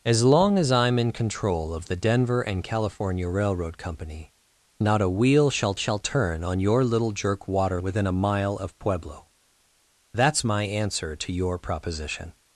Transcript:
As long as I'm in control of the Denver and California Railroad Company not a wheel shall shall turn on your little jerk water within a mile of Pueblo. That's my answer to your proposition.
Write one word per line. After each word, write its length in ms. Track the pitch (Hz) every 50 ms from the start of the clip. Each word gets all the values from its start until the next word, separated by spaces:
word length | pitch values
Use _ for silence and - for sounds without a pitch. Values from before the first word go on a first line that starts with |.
| _
As 200 | 117 117 113 120
long 340 | 127 143 160 190 208 202
as 140 | 190 165 127
I'm 260 | 127 123 120 123 123
in 140 | 120 117 117
control 600 | - - 117 107 - - - 104 90 80 78 80 82
of 120 | 80 82
the 100 | - 92
Denver 460 | 90 - 110 117 123 127 120 123 123
and 220 | - 110 98 90 -
California 640 | - 113 110 107 101 - - 104 95 92 90 90
Railroad 500 | 87 90 98 104 101 95 87 85 82 80
Company 540 | - - 90 85 - - 78 76 78 78 - _ _ _ _ _ _ _ _ _ _
not 180 | 107 104 107 107
a 80 | 101
wheel 440 | 92 92 98 120 131 139 147 147 139
shall 240 | - - - 101 98
shall 220 | - - - 107 101
turn 440 | - - - 143 110 87 82 80 87
on 160 | 90 92 95
your 240 | 95 101 110 127 131
little 280 | 120 117 113 117 113
jerk 360 | 104 - - 101 101 98 -
water 320 | - 95 98 95 92 92 87
within 240 | 90 95 92 110 98
a 60 | 95
mile 460 | 92 92 98 101 101 101 98 101 101
of 200 | - 95 - - _
Pueblo. 480 | - 107 95 87 82 80 - - - _ _ _ _ _ _ _ _ _ _ _ _ _ _ _ _ _
That's 300 | - 107 123 151 151 -
my 220 | - 113 104 104 104
answer 500 | 98 104 107 107 101 - - 92 80 76
to 180 | - - -
your 240 | 90 90 92 90 90
proposition. 760 | 87 - - 90 78 - 87 82 78 76 71 - - 85 82 - _ _ _ _